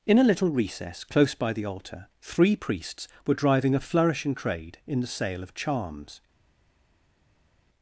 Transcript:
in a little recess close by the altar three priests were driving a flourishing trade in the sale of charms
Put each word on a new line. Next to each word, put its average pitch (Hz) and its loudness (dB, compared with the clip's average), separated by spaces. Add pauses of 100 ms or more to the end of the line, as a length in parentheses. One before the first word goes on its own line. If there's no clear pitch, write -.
in 214 8
a 262 8
little 190 4
recess 98 -4
close 147 4
by 113 -2
the 107 -6
altar 95 -12 (100)
three 196 2
priests - -8 (200)
were 143 2
driving 135 2
a 139 0
flourishing 165 0
trade 85 -6
in 139 -2
the 123 -4
sale 92 -6
of 90 -16
charms 85 -8 (1600)